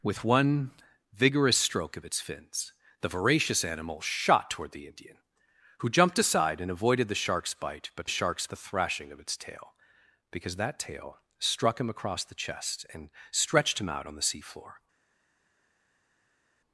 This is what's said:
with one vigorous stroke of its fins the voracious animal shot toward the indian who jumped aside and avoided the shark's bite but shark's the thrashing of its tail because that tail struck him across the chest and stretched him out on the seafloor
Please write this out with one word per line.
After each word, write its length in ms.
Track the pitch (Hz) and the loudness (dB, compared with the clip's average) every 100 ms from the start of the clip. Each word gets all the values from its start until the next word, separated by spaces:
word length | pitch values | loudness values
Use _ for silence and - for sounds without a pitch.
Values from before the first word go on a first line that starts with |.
with 200 | 104 95 | -2 -2
one 480 | 110 127 139 147 131 - - _ _ | 4 6 6 2 -2 -10 -20 _ _
vigorous 440 | 101 135 143 135 - | 4 4 6 4 4
stroke 380 | - 98 80 | 2 -2 -4
of 80 | - | -8
its 160 | 73 - | -6 -6
fins 540 | - 73 78 - - _ _ _ | -6 -12 -8 -8 -8 _ _ _
the 80 | 87 | -4
voracious 540 | 90 107 151 - 110 | 2 4 4 4 0
animal 380 | 85 80 80 78 | 0 -4 -6 -6
shot 480 | - - - 139 - | -6 -2 6 4 4
toward 220 | - 76 | -6 -6
the 160 | 71 71 | -10 -16
indian 300 | - - - _ _ _ _ _ _ | -18 -20 -20 _ _ _ _ _ _
who 140 | 123 | 2
jumped 260 | 139 175 - | 6 6 6
aside 420 | - 95 78 78 | 4 4 2 0
and 120 | 90 | -4
avoided 360 | 87 113 127 110 | 2 4 4 2
the 80 | |
shark's 380 | 101 - 87 - | 0 0 0 -2
bite 380 | - 73 76 - | -6 -8 -8 -12
but 140 | - 85 | -10 -6
shark's 380 | - 92 85 - | -2 -2 -2 -6
the 60 | - | -10
thrashing 540 | - 98 85 - 73 | -4 0 0 -2 -8
of 100 | 71 | -12
its 180 | 73 - | -8 -8
tail 340 | - - - _ _ _ _ _ _ | -8 -16 -20 _ _ _ _ _ _
because 280 | 90 95 90 | -8 -6 -4
that 200 | 117 - | -4 -4
tail 380 | - 73 69 - _ _ | -10 -10 -14 -18 _ _
struck 420 | - - 123 - | -2 2 2 2
him 80 | 117 | -4
across 380 | - 110 90 - | -4 -4 -4 -6
the 80 | |
chest 520 | - - - - - - | -8 -8 -6 -8 -8 -12
and 160 | 80 73 - - | -14 -14 -18 -6
stretched 500 | - - 151 147 - | -2 4 4 4 -2
him 80 | 95 | -4
out 180 | 71 69 | -4 -8
on 100 | 76 | -4
the 60 | |
seafloor 600 | - 76 - - - - _ _ _ _ _ _ _ _ _ _ _ _ _ _ _ _ _ _ _ | -4 -4 -12 -16 -16 -20 _ _ _ _ _ _ _ _ _ _ _ _ _ _ _ _ _ _ _